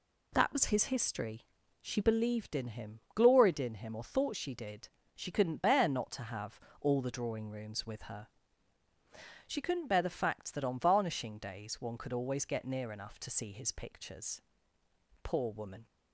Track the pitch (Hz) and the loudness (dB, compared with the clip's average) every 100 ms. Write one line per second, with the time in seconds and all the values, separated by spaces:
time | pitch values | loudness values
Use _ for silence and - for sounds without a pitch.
0 | _ _ _ - - 277 - 214 - 254 | _ _ _ 0 2 0 0 0 0 -2
1 | - - 113 110 _ _ _ _ - - | -2 -4 -6 -8 _ _ _ _ -4 2
2 | 214 226 240 240 - 139 123 110 107 110 | 4 4 2 0 -2 -6 -4 -8 -10 -12
3 | _ - 240 262 208 156 123 107 110 110 | _ 8 10 10 8 4 -4 -4 -6 -6
4 | - 269 277 220 - 123 104 104 - _ | -2 0 0 -2 -6 -8 -10 -10 -16 _
5 | _ - - 196 180 147 202 285 180 131 | _ -12 -4 2 2 4 4 4 4 2
6 | - - 113 113 104 - - - 147 139 | -2 -8 -8 -6 -8 -12 -20 -2 2 4
7 | 123 123 120 110 107 104 107 107 113 107 | 2 -2 -4 -4 -6 -8 -8 -8 -8 -10
8 | - 104 107 _ _ _ _ _ _ _ | -10 -12 -12 _ _ _ _ _ _ _
9 | _ - - - - - 302 359 285 190 | _ -20 -20 -20 -8 -6 -2 -2 2 2
10 | 175 - 180 - - - 131 127 170 202 | 2 -2 -2 -2 -8 -4 -4 2 4 4
11 | 190 - 110 107 101 95 104 - 120 117 | 4 -4 -8 -8 -10 -10 -12 -8 -6 -6
12 | - 123 127 143 - 135 131 131 120 104 | -4 -2 -2 -2 -2 -4 -2 -4 -4 -8
13 | 104 - - - 110 95 123 - - - | -12 -12 -8 -8 -8 -8 -8 -8 -12 -12
14 | - 78 - - _ _ _ _ _ _ | -14 -12 -10 -12 _ _ _ _ _ _
15 | _ _ - 156 120 107 104 98 113 _ | _ _ -4 -2 -2 -6 -10 -12 -18 _
16 | _ | _